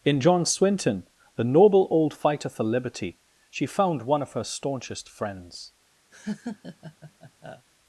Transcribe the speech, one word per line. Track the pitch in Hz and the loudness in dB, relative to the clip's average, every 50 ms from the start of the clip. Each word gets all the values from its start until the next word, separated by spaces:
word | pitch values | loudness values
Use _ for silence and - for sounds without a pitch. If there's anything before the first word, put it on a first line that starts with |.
| _ | _
In | 143 143 139 | 2 0 4
John | 127 170 180 175 165 | 4 4 4 4 2
Swinton, | - - - 190 196 202 180 - - 104 92 - _ _ _ _ _ _ | -2 0 2 2 2 2 0 0 -2 -2 -2 -8 _ _ _ _ _ _
the | - 117 | -4 -2
noble | 120 131 160 202 214 190 190 185 - | 4 6 8 8 8 8 4 2 4
old | - 160 156 147 | 2 2 2 0
fighter | - - - 151 151 143 - 147 | -2 -2 -2 -2 -2 0 -6 -10
for | - - 117 | -6 -4 -2
liberty, | 110 113 127 123 120 - - 107 87 - _ _ _ _ _ _ _ | 0 0 -2 -2 -6 -10 -8 -10 -10 -10 _ _ _ _ _ _ _
she | - - 151 | -6 -6 -6
found | 127 - - 196 180 165 127 | -4 0 0 0 0 0 -4
one | 110 123 147 147 135 | -2 -2 -2 -2 -2
of | - - | -6 -6
her | 123 107 | -8 -8
staunchest | - - - - 143 139 123 - - 101 - - | -8 -10 -8 -6 -6 -6 -6 -10 -12 -14 -14 -14
friends. | - - - 110 104 98 92 87 87 - - - - _ _ _ _ _ _ _ _ _ - - 208 208 - _ 240 214 _ _ 170 156 _ - 160 _ _ - 151 _ _ - - _ _ - - - 127 _ _ _ _ _ | -18 -10 -8 -8 -8 -8 -12 -16 -18 -20 -20 -20 -20 _ _ _ _ _ _ _ _ _ -14 -10 -10 -10 -10 _ -14 -14 _ _ -20 -20 _ -20 -20 _ _ -20 -20 _ _ -20 -20 _ _ -20 -20 -20 -20 _ _ _ _ _